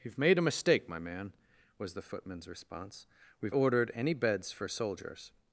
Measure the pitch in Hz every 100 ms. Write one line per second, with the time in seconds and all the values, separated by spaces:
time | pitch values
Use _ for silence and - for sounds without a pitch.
0 | 120 117 151 180 165 - - 143 - 82
1 | 85 90 101 - _ _ _ _ 95 92
2 | - - 95 90 80 87 - 85 98 -
3 | - _ - _ 107 139 135 123 117 113
4 | 139 147 117 101 - - 95 - 110 90
5 | - - - _ _